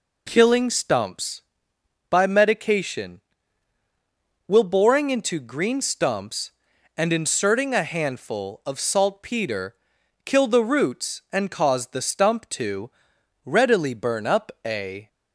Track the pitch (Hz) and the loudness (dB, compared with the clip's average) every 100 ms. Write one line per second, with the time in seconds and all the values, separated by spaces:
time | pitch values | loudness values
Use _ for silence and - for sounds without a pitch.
0 | _ _ - 226 233 240 247 - - 131 | _ _ 0 4 6 6 0 -4 0 0
1 | 98 87 - - _ _ _ _ _ _ | 0 -8 -10 -10 _ _ _ _ _ _
2 | _ 175 190 196 214 - - 208 170 - | _ 2 4 4 4 2 0 0 -2 -10
3 | 95 90 _ _ _ _ _ _ _ _ | -10 -14 _ _ _ _ _ _ _ _
4 | _ _ _ _ - 214 190 190 214 277 | _ _ _ _ 2 2 4 4 4 4
5 | 285 247 - 165 117 131 202 269 - - | 0 -4 -4 -8 -8 -4 -4 -2 -6 -2
6 | 151 104 101 - - _ _ _ _ - | -2 -2 -8 -10 -10 _ _ _ _ -6
7 | 165 165 156 - 202 240 277 233 156 165 | -2 -2 -2 0 0 0 0 -2 -2 -4
8 | 147 127 - 107 98 107 - 135 - 202 | -4 -6 -8 -8 -8 -10 -10 -6 -2 0
9 | 196 196 - 233 170 101 95 _ _ _ | 0 -2 -8 -4 -2 -4 -6 _ _ _
10 | _ _ - 269 269 240 220 285 160 123 | _ _ 0 2 4 2 2 0 0 -2
11 | - - _ 190 196 - 151 131 120 131 | -10 -12 _ -4 -4 0 0 0 -4 -6
12 | - - 196 233 - - 110 98 110 _ | -6 2 2 2 -8 -6 -6 -6 -10 _
13 | _ _ _ _ 131 180 254 214 143 113 | _ _ _ _ -2 2 4 2 0 -2
14 | 120 113 110 208 - - 113 107 98 98 | -2 -2 0 -2 -2 -10 -6 -4 -6 -10
15 | 107 _ _ | -16 _ _